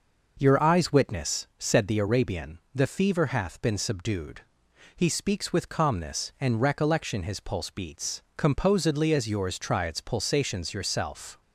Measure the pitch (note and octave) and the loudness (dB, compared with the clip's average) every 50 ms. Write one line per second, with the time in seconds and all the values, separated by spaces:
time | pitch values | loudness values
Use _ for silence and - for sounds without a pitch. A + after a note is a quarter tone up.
0 | _ _ _ _ _ _ _ - C3+ C3+ C3+ C#3 D3 D#3 F3 F#3 D#3+ - - C#3 | _ _ _ _ _ _ _ 4 6 6 6 6 6 4 4 4 4 6 4 4
1 | B2 - A2 E2+ D2+ - - - - _ _ _ - - - B2+ G#2 F#2 A2 G#2+ | 4 4 -2 -6 -4 -4 -4 -4 -6 _ _ _ -2 2 4 4 4 4 0 0
2 | G2+ G2 A#2 C3 A#2+ - F#2+ E2 C#2+ C#2+ D#2+ - _ _ _ B2+ C#3 - - - | 2 2 2 2 2 0 -2 -6 -6 -10 -14 -16 _ _ _ -2 -2 0 2 0
3 | F#3+ G3+ F#3 F3 D#3+ B2 C3 A#2+ F#2+ F2 - - - B2 G#2 G2 - - A2 F2+ | 0 2 2 2 0 0 0 -2 -2 -4 -8 -4 -2 -2 -2 0 -2 -4 -4 -4
4 | - A2+ G#2 F2 - - - - - _ _ _ _ _ _ _ - - _ - | -2 -4 -4 -4 -4 -8 -14 -18 -20 _ _ _ _ _ _ _ -20 -20 _ 0
5 | F3+ D#3+ - - - G3+ G#3 - - - - E3+ - - - - D#3+ D3 A#2 F2 | 0 0 0 0 0 -2 -2 -2 -2 -2 -2 -2 -2 -2 -2 0 2 2 2 -2
6 | D#2+ D2 - - - - _ _ C3+ B2+ A#2 A2 B2 C#3+ C#3 - D#3 D3+ D#3+ D#3 | -6 -6 -6 -8 -8 -8 _ _ -2 0 2 2 2 0 0 0 0 0 0 0
7 | - - - G#2 E2 G#2+ F#2+ - _ - G#2 F2 D#2+ - _ - F#2+ D#2 C#2+ - | -2 -4 -4 -4 -4 -4 -6 -8 _ -6 -4 -4 -6 -6 _ -8 -10 -10 -8 -8
8 | - - - - _ _ _ - - D3+ C3 - - F#3+ G#3 G3 - E3 C#3+ D3 | -8 -8 -8 -8 _ _ _ 0 0 2 2 2 2 2 2 4 2 0 2 2
9 | D#3 D#3+ D#3 C#3+ A2 A2 G#2 G#2 F#2+ F#2 - - - - B2+ G2 F2 E2 D#2+ - | 2 2 2 2 0 0 -2 -2 -2 -2 -4 -6 -4 -2 -2 0 0 -2 -6 -8
10 | - - B2+ A2 - - - C#3+ C3+ - - F#2 E2 - - G2+ F#2 - - B2 | -6 -4 -4 -4 -2 0 0 0 0 -2 -4 -4 -6 -6 -6 -6 -4 -4 -2 -2
11 | F2+ D2+ C#2+ - - - - _ _ _ | -4 -4 -8 -12 -16 -16 -18 _ _ _